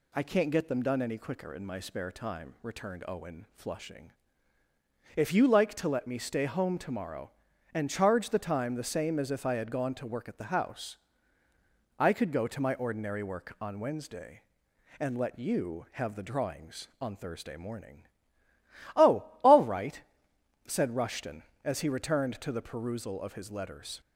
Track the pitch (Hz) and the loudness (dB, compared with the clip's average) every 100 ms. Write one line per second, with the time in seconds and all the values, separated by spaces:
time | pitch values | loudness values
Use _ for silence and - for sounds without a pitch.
0 | _ 143 143 190 151 160 156 127 123 135 | _ -4 0 0 4 2 2 0 2 0
1 | 120 113 - 135 - 73 98 95 - 107 | 0 -4 -6 -8 -8 -8 -6 -8 -6 -6
2 | 90 - 113 85 73 - 117 - 107 87 | -6 -6 -6 -6 -10 -12 -12 -10 -10 -8
3 | - 90 85 82 98 - 107 82 - - | -8 -8 -10 -14 -18 -12 -8 -8 -10 -16
4 | - _ _ _ _ _ _ _ _ _ | -20 _ _ _ _ _ _ _ _ _
5 | - - 151 185 269 214 214 - 165 131 | -6 0 4 6 8 8 6 0 0 0
6 | 120 123 - 147 139 156 185 180 - 113 | -2 -6 -2 -2 0 0 0 -2 -4 -6
7 | 85 73 73 _ _ _ _ 165 143 - | -6 -8 -12 _ _ _ _ -2 -2 4
8 | 196 233 202 214 - 147 123 123 123 165 | 6 6 2 -2 2 0 0 -2 -2 0
9 | 156 156 135 135 131 120 110 127 127 131 | 0 0 -2 -2 0 0 -2 -2 -2 -4
10 | 120 117 110 - 151 180 - - - - | -6 -8 -8 -12 -2 -2 -2 -8 -14 -14
11 | _ _ _ _ _ _ _ _ _ _ | _ _ _ _ _ _ _ _ _ _
12 | 151 214 214 135 113 - 131 131 123 110 | 4 4 2 2 -2 -2 -2 0 -2 -2
13 | 104 104 101 90 - - 107 101 120 156 | -4 -4 -4 -8 -10 -10 -8 -6 -6 -6
14 | 143 90 - 98 _ _ _ _ _ - | -10 -12 -14 -18 _ _ _ _ _ -6
15 | 143 120 123 - 135 226 90 82 - - | -4 -2 -2 -2 -2 0 -2 -6 -10 -6
16 | 117 104 98 135 104 73 80 - - _ | -4 -4 -6 -2 -2 -6 -14 -16 -16 _
17 | 120 98 90 82 - 76 92 113 73 71 | -8 -6 -8 -8 -10 -10 -10 -10 -14 -20
18 | - _ _ _ _ _ _ - - - | -20 _ _ _ _ _ _ -20 -4 8
19 | 311 113 - - - 285 123 95 120 - | 8 8 -2 4 10 10 10 -2 -4 -8
20 | - _ _ _ _ _ - - 135 123 | -20 _ _ _ _ _ -6 0 2 2
21 | 120 - - 78 - _ 143 135 160 131 | -2 -4 -10 -12 -16 _ -6 -2 -2 -2
22 | - 151 131 120 - 117 - 120 120 120 | 0 0 0 -4 -4 -6 -6 -6 -4 -4
23 | 107 98 101 - 98 104 95 71 - - | -6 -6 -8 -10 -10 -8 -8 -10 -12 -14
24 | _ | _